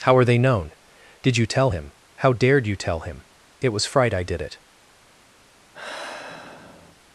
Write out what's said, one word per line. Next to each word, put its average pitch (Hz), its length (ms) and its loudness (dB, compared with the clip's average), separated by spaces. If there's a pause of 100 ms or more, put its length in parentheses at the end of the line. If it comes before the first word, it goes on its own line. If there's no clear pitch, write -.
"How 131 160 4
are 127 80 6
they 120 140 4
known? 117 340 0 (480)
Did 127 160 2
you 117 80 2
tell 131 260 0
him? 76 220 -6 (240)
How 135 160 2
dared 127 360 2
you 101 100 -2
tell 82 240 -4
him?" 73 240 -14 (340)
"It 131 100 -2
was 104 160 -4
fright 123 280 0
I 92 100 -2
did 87 180 -6
it. - 180 -12 (2500)